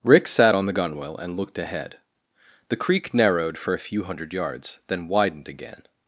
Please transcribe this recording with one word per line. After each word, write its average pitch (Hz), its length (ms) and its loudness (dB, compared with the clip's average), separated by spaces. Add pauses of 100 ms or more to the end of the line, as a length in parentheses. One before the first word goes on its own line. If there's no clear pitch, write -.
Rick 123 260 8
sat 113 280 6
on 98 140 2
the 101 60 -2
gunwale 80 480 -4
and 87 180 -8
looked 98 220 -6
ahead. 82 380 -8 (720)
The 117 80 -2
creek - 380 -2
narrowed 87 420 2
for - 180 -4
a 87 40 -4
few 104 260 -6
hundred 82 280 -10
yards, 78 560 -8
then 90 180 -6
widened 90 420 -2
again. 65 340 -16 (260)